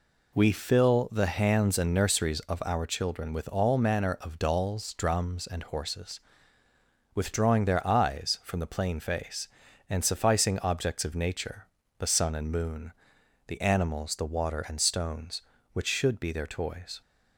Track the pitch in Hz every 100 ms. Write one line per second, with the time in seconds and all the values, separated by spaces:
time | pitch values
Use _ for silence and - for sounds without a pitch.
0 | _ _ _ 104 107 101 - 123 127 120
1 | 123 110 95 92 104 107 104 92 85 90
2 | 101 - 82 78 - 92 - 85 82 -
3 | 92 85 80 78 - 98 110 131 113 107
4 | 95 - 82 80 80 87 95 107 - -
5 | 85 85 87 90 - 87 - 78 73 -
6 | 92 - _ _ _ _ _ _ _ _
7 | _ - - - 113 113 101 90 - 113
8 | 80 69 - - - 87 82 - 92 80
9 | - 85 - - - _ - - _ 92
10 | - 92 113 110 - 95 92 85 87 -
11 | 78 82 85 - - - - _ _ _
12 | - - 82 78 78 82 82 78 80 _
13 | _ _ _ _ - - 98 98 85 76
14 | 76 - 78 82 80 78 - 80 - 92
15 | 82 78 82 - _ _ _ 90 - -
16 | 131 120 85 80 71 - 80 85 90 -
17 | _ _ _